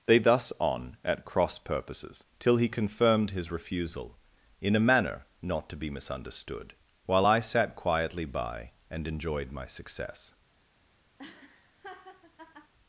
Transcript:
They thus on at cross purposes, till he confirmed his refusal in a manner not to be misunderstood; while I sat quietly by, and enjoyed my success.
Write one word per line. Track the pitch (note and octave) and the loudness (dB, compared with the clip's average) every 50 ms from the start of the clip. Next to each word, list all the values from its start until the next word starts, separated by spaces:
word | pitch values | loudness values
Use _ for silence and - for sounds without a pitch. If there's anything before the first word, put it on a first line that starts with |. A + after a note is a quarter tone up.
| _ | _
They | - A2+ A#2 | 8 6 8
thus | A2 A#2 A#2+ B2 - - - - | 8 6 6 6 4 -2 0 0
on | E2+ D2+ C2 A#1+ B1+ B1 - - - | 0 0 0 -2 -8 -12 -14 -6 -2
at | - D#2+ C#2+ - | -2 -2 -2 -4
cross | - - F#2+ F2 E2+ - - | -2 2 2 2 2 0 -10
purposes, | _ - D#2 C2+ - - C#2 - - - - - - _ _ _ | _ -4 -4 -4 -4 -4 -6 -6 -6 -6 -14 -16 -18 _ _ _
till | - B2 A#2+ | 4 4 4
he | A#2 A#2+ A2+ | 4 4 0
confirmed | - B2 A2 G2+ - - A#2+ A#2 A2+ A2 G#2+ F#2+ | 0 -2 -4 -4 0 4 4 6 6 4 2 0
his | F#2+ F#2+ E2+ E2+ | -2 -6 -6 -4
refusal | F2 D#2+ - - F#2+ F2 E2+ D#2+ - D2 A#1+ A#1 - _ _ _ _ _ _ _ _ _ | -6 -8 -6 -4 -4 -4 -2 -4 -4 -8 -10 -12 -16 _ _ _ _ _ _ _ _ _
in | - G2+ G#2 | 0 2 2
a | G#2+ | 4
manner | A2 A#2+ C3 B2 G2 C2+ G1+ - - _ _ _ | 6 6 4 4 2 0 -6 -8 -14 _ _ _
not | - F2+ F2 D#2 - - | -6 -4 -4 -4 -4 -8
to | - | -10
be | D2+ D#2+ D2+ | -8 -8 -8
misunderstood; | C#2+ C#2 - - C2 C2 A#1 - - - - - C2+ A1+ - - - _ _ _ _ _ _ | -6 -8 -8 -8 -8 -8 -8 -8 -8 -8 -8 -8 -10 -10 -12 -16 -20 _ _ _ _ _ _
while | - F#2 F#2+ F#2+ | 2 2 4 6
I | G2+ A2 A#2 | 6 4 4
sat | A2+ - - A#2 G#2+ - - | 2 0 2 2 0 0 -4
quietly | - - F#2 E2 E2 E2 D#2+ - F2 E2 | -4 -2 0 2 2 0 -2 -4 -6 -8
by, | D2 B1+ C#2 A#1+ A#1 A#1 A1+ A#1 A#1+ _ _ _ _ | -4 -4 -6 -6 -6 -8 -10 -12 -16 _ _ _ _
and | D#2 D#2+ D2+ | -8 -6 -6
enjoyed | D#2+ D#2+ D2+ D2+ E2 D2+ D2 C#2 C2 | -4 -6 -4 -4 -4 -4 -4 -4 -6
my | C#2+ C2+ B1+ | -8 -10 -8
success. | - - - - - - - - - - - - - _ _ _ _ _ _ _ _ _ _ _ _ _ _ _ _ _ _ C#4 D#4+ - - C#4 C#4+ _ _ _ _ _ _ _ G4 F#4 - - F#4 F#4+ _ _ D#4+ _ _ D#4+ - _ D4 D4+ _ _ _ _ | -8 -10 -8 -6 -6 -6 -6 -6 -8 -8 -12 -12 -12 _ _ _ _ _ _ _ _ _ _ _ _ _ _ _ _ _ _ -18 -18 -18 -20 -20 -20 _ _ _ _ _ _ _ -18 -18 -18 -20 -20 -20 _ _ -20 _ _ -20 -20 _ -20 -20 _ _ _ _